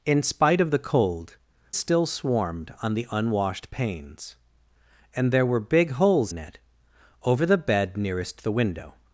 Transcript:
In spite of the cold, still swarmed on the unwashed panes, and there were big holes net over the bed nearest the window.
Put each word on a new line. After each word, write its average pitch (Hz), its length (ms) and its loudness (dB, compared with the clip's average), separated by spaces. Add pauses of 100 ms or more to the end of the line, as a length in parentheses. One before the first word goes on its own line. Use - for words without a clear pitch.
In 147 200 2
spite 156 360 2
of 165 120 2
the 143 80 2
cold, 90 580 0 (380)
still 170 300 0
swarmed 90 760 -2
on 110 120 -2
the 117 180 -2
unwashed 107 580 -2
panes, 80 680 -8 (760)
and 127 180 0
there 127 140 4
were 123 140 0
big 160 320 2
holes 147 420 2
net 82 300 -12 (680)
over 127 200 2
the 190 120 4
bed 101 400 0
nearest 92 480 -4
the 110 80 0
window. 95 420 -2 (180)